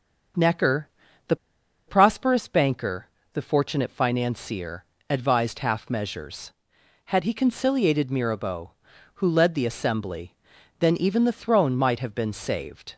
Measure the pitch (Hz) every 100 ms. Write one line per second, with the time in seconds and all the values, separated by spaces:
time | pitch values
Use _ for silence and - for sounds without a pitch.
0 | _ _ _ 175 165 170 139 135 147 _
1 | _ _ - 165 _ _ _ _ _ 202
2 | 202 - 262 254 - 170 139 127 107 92
3 | - _ _ - - 147 139 147 120 -
4 | 123 123 123 117 - 104 85 85 _ _
5 | _ 139 127 123 117 - 127 110 - 117
6 | 104 - 73 - - _ _ _ _ _
7 | - 190 170 226 262 - 262 269 185 147
8 | 131 135 120 107 104 87 85 _ _ -
9 | - - 185 165 175 156 117 - 131 110
10 | 98 85 87 _ _ - _ _ 165 170
11 | 185 214 240 - - 220 147 127 131 120
12 | 120 120 110 101 - 92 73 73 -